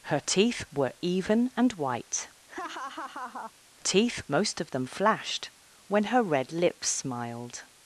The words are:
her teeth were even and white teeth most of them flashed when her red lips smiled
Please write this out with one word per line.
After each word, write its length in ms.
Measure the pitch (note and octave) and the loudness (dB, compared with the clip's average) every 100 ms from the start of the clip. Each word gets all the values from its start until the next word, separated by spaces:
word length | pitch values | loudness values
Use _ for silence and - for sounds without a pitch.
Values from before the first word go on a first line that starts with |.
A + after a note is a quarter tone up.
her 140 | - D3 | 0 -2
teeth 460 | - F#3 A#3 - - | 2 4 4 2 -6
were 200 | C#3+ C3 - | 0 0 0
even 480 | F3 F#3 F3+ A3 B3 | -2 0 2 2 2
and 180 | - B3 | 4 2
white 560 | G3 C3+ B2 - - - - - - E4+ E4 C4+ D4+ C#4 C#4+ B3+ A3+ A3 _ - - | 4 -2 -2 -4 -8 -8 -18 -16 -10 -10 -8 -10 -10 -12 -10 -10 -10 -14 _ -20 -6
teeth 460 | - F#3+ A#3 - - | 2 4 2 -2 -2
most 320 | C#3+ G#3+ - | 0 0 -4
of 120 | C3 | -6
them 120 | C3 | -4
flashed 640 | B2+ - G3+ G3 - - - - - - - | -6 2 2 2 -4 -8 -8 -16 -20 -20 0
when 240 | G3+ G#3 | 0 4
her 100 | B3+ | 2
red 300 | G#3 C#3+ C3 | 4 0 0
lips 380 | E3 F3 - - | 2 0 2 -4
smiled 720 | - C#3 A#2+ A#2+ A#2 A#2+ - - - | -4 -4 -4 -6 -8 -10 -12 -18 -20